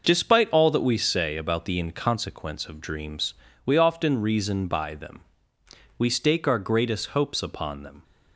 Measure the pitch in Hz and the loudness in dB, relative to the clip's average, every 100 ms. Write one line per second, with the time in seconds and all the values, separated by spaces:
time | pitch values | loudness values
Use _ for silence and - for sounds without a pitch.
0 | - 175 - 226 220 160 160 143 127 113 | 4 2 4 4 6 6 6 4 2 0
1 | - 95 80 78 78 85 - 90 82 - | 0 0 0 -2 -2 -2 -2 -2 -2 -2
2 | - 117 - - 80 76 - 78 78 78 | -2 0 -4 -8 -10 -8 -12 -12 -8 -8
3 | 76 76 - - - _ - 147 165 165 | -8 -8 -8 -10 -20 _ 0 4 4 2
4 | 156 131 107 107 101 98 92 85 76 78 | 0 0 2 0 0 -2 -2 -2 -4 -10
5 | 73 - _ _ _ _ _ - - _ | -14 -18 _ _ _ _ _ -20 -20 _
6 | 120 - 151 160 151 117 95 113 120 107 | -2 2 0 2 2 0 2 0 2 -2
7 | - 143 143 - 85 - 76 71 71 73 | -2 -2 -2 -4 -8 -6 -6 -6 -14 -18
8 | _ _ _ | _ _ _